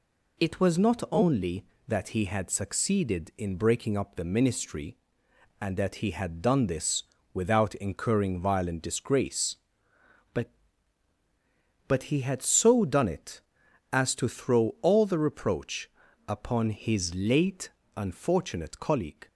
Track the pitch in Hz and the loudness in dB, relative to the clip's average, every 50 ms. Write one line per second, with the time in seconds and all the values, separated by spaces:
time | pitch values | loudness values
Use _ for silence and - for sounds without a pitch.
0 | _ _ _ _ _ _ _ _ 165 160 - - 185 180 165 170 202 226 240 - | _ _ _ _ _ _ _ _ -2 -2 2 2 2 2 4 4 2 2 2 0
1 | - - 165 165 180 175 143 101 90 87 87 98 - _ _ _ _ - 117 98 | -4 -2 2 4 4 4 4 2 0 -2 -4 -4 -8 _ _ _ _ -2 -2 -2
2 | - - - 113 104 90 98 98 92 - - - 101 - - - - - 196 202 | -2 -2 -2 -2 0 0 -2 -6 -4 -4 -4 -6 -6 -4 -4 -4 0 0 0 0
3 | 175 113 95 87 80 - _ - 110 98 95 85 107 113 117 117 - 117 104 101 | 2 0 -2 -4 -4 -10 _ -8 -6 -6 -2 2 2 2 2 2 0 -4 -2 -2
4 | 98 - _ 92 85 85 92 113 131 127 110 - - - - 78 71 87 - _ | -4 -6 _ -8 -4 -2 2 2 2 2 2 -2 -8 -8 -8 -10 -10 -10 -14 _
5 | _ _ _ _ _ _ _ _ - _ _ _ 107 98 92 92 98 95 - - | _ _ _ _ _ _ _ _ -20 _ _ _ -6 -4 0 0 -2 -2 -2 -4
6 | - 101 85 - 98 85 82 85 85 117 135 139 123 90 82 78 - - - - | -4 -4 -2 -4 -6 -6 -6 -2 0 2 2 4 2 0 -2 -4 -4 -4 -4 -4
7 | - _ _ _ _ _ _ 95 90 82 110 110 110 101 - - 98 98 92 - | -6 _ _ _ _ _ _ -4 0 2 4 4 4 2 -2 -6 -6 -6 -6 -4
8 | - 120 110 104 101 95 92 87 85 98 98 95 90 87 85 80 - 85 - - | -2 0 2 2 2 0 -2 -2 0 0 0 2 0 -2 -4 -6 -6 -6 -8 -8
9 | _ - 139 135 104 - - - - - - _ _ _ _ _ _ _ _ _ | _ 0 0 0 0 -2 -4 -4 -4 -6 -6 _ _ _ _ _ _ _ _ _
10 | _ _ - _ _ _ _ 120 113 - _ _ _ _ _ _ _ _ _ _ | _ _ -20 _ _ _ _ -4 -4 -4 _ _ _ _ _ _ _ _ _ _
11 | _ _ _ _ _ _ _ _ _ _ _ _ _ _ _ _ _ _ 135 127 | _ _ _ _ _ _ _ _ _ _ _ _ _ _ _ _ _ _ -2 -2
12 | - - 151 143 123 135 135 127 - - - - - 226 254 240 208 139 117 143 | 0 -2 -4 -2 -2 -4 -6 -4 -2 0 0 6 6 6 6 6 4 4 2 2
13 | 127 92 73 - _ - - - _ _ _ _ _ _ _ _ _ _ - 131 | 2 2 -2 -6 _ -16 -18 -18 _ _ _ _ _ _ _ _ _ _ 0 0
14 | 131 - - - 135 120 - - - - 123 117 113 110 - _ - 170 196 220 | 0 0 -2 -2 -2 -4 -4 -6 0 4 4 4 4 2 -2 _ 2 4 4 4
15 | 220 196 185 160 151 147 - - - 117 92 73 - - - - - _ _ _ | 4 2 2 0 0 -2 -2 -2 -2 -2 -2 -2 -4 -10 -10 -10 -12 _ _ _
16 | - _ _ _ _ - 104 - - - 127 117 113 110 104 - - 120 110 101 | -20 _ _ _ _ -8 -6 -6 -4 -2 0 0 0 0 -2 -4 -2 0 0 0
17 | 90 85 85 92 98 107 123 151 180 196 190 - - - _ _ _ _ _ - | 0 -2 -4 -2 0 2 4 4 2 2 -2 -8 -18 -18 _ _ _ _ _ -6
18 | 104 92 - - - - 175 185 - - - 90 80 - - _ - - 156 131 | -6 -6 -6 -6 -2 0 0 0 0 -2 -6 -6 -8 -8 -12 _ -2 0 0 0
19 | 90 76 - _ - _ _ | -2 -6 -10 _ -20 _ _